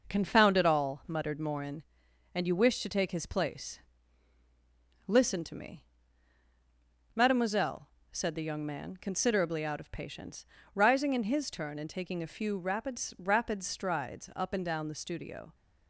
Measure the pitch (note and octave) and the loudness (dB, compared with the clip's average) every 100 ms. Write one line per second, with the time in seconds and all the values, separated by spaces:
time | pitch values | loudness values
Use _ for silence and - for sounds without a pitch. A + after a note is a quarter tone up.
0 | - G3+ F#3 A3+ G#3+ F#3+ E3+ D3+ C#3 C#3 | -2 0 4 8 8 8 6 4 2 -4
1 | - D#3+ D3+ D3+ D#3 D3 C#3+ D3 - _ | -4 -4 -2 -4 -4 -4 -6 -10 -14 _
2 | _ _ _ F3+ F3 F3 B3 - G3 G3+ | _ _ _ -4 0 4 4 4 -2 0
3 | F#3+ E3+ - G3 D#3 - - - _ _ | 0 -2 -4 -2 -2 -4 -14 -14 _ _
4 | _ _ _ _ _ _ _ _ _ _ | _ _ _ _ _ _ _ _ _ _
5 | - A3 B3 F3 D#3+ - - D#3 _ _ | 4 4 4 -2 -6 -10 -12 -16 _ _
6 | _ _ _ _ _ _ _ _ _ _ | _ _ _ _ _ _ _ _ _ _
7 | _ - B3+ B3+ A#3 G3+ D3+ - - _ | _ 2 4 4 2 2 0 -4 -16 _
8 | _ - F3 D#3+ D#3 D3+ D3+ C#3+ D#3 F#3 | _ -4 -4 -2 -4 -4 -4 -6 -8 -8
9 | - F#3 B3 G#3+ E3+ D#3+ D3+ D3 D#3 - | -6 0 2 2 0 -2 -4 -4 -8 -10
10 | C#3+ - - - - - - G3 G#3+ C4 | -10 -10 -12 -14 -20 -20 -12 4 6 6
11 | C#4+ B3+ G3+ D4 C4+ - D3+ D3 D#3 F#3+ | 2 0 0 0 -2 -6 -6 -6 -6 -8
12 | F3+ F3+ D#3+ - G#3+ G3 F3+ G#3 C4+ B3 | -6 -4 -6 -4 -4 -2 -2 -4 -4 -8
13 | - - F3+ G#3+ A#3+ G#3 F3+ - F#3+ D#3+ | -10 -6 2 2 2 -6 -6 -6 -2 -2
14 | B2+ - - - F#3 F#3+ F3 D#3 D#3 D3+ | -4 -10 -12 -6 -4 -2 -2 -2 -4 -6
15 | - E3+ - - - _ _ _ | -8 -8 -8 -12 -14 _ _ _